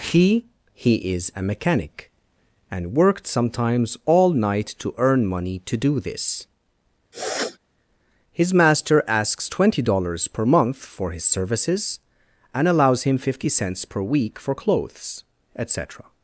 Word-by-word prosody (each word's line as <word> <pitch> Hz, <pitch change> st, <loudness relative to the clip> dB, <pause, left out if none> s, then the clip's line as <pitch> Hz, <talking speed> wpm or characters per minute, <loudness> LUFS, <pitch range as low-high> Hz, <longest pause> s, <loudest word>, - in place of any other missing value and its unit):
He 195 Hz, +8 st, +4 dB, 0.3 s
he 120 Hz, -2 st, +2 dB
is 90 Hz, -3 st, -4 dB
a 95 Hz, -, -7 dB
mechanic, 100 Hz, +2 st, -2 dB, 0.6 s
and 90 Hz, +1 st, -7 dB
worked 190 Hz, +7 st, +3 dB
sometimes 120 Hz, -1 st, -1 dB
all 180 Hz, +4 st, +6 dB
night 105 Hz, -, -1 dB
to -, -, -6 dB
earn 130 Hz, -2 st, +3 dB
money 90 Hz, 0 st, -5 dB
to -, -, -3 dB
do 140 Hz, +3 st, +1 dB
this. -, -, -5 dB, 1.9 s
His 170 Hz, +2 st, +1 dB
master 155 Hz, -3 st, +5 dB
asks 110 Hz, 0 st, 0 dB
twenty 190 Hz, -5 st, +2 dB
dollars 90 Hz, -7 st, 0 dB
per 110 Hz, -, -5 dB
month 130 Hz, +1 st, +4 dB
for 90 Hz, -3 st, -8 dB
his 85 Hz, -1 st, -8 dB
services, 115 Hz, -, 0 dB, 0.5 s
and 145 Hz, +7 st, +1 dB
allows 135 Hz, -7 st, +4 dB
him 135 Hz, -1 st, +2 dB
fifty 135 Hz, +3 st, -3 dB
cents 95 Hz, -8 st, -1 dB
per 100 Hz, -, -6 dB
week 115 Hz, 0 st, -1 dB
for 135 Hz, -, -4 dB
clothes, -, -, -3 dB, 0.3 s
et -, -, -6 dB
cetera. -, -, -6 dB
120 Hz, 135 wpm, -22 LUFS, 100-155 Hz, 1.9 s, all